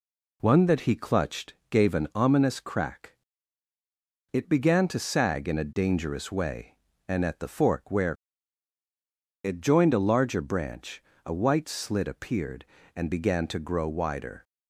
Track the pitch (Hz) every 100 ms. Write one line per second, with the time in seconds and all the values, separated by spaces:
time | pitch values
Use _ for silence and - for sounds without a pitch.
0 | _ _ _ _ 104 143 180 151 - 104
1 | - 110 73 - - _ _ 117 104 85
2 | 76 104 127 139 135 - - 113 71 -
3 | - _ _ _ _ _ _ _ _ _
4 | _ _ _ 127 - 147 151 175 185 117
5 | - 156 113 71 71 78 76 98 95 90
6 | 80 69 - 95 82 60 55 _ _ _
7 | - 92 87 - 76 - 143 76 _ 98
8 | 90 73 _ _ _ _ _ _ _ _
9 | _ _ _ _ 98 87 110 156 170 117
10 | 98 120 131 95 71 95 69 60 - -
11 | _ _ - 85 123 151 151 - - 104
12 | 73 - - 110 71 64 - _ _ -
13 | 85 85 98 87 82 90 78 87 78 78
14 | 80 71 62 50 _ _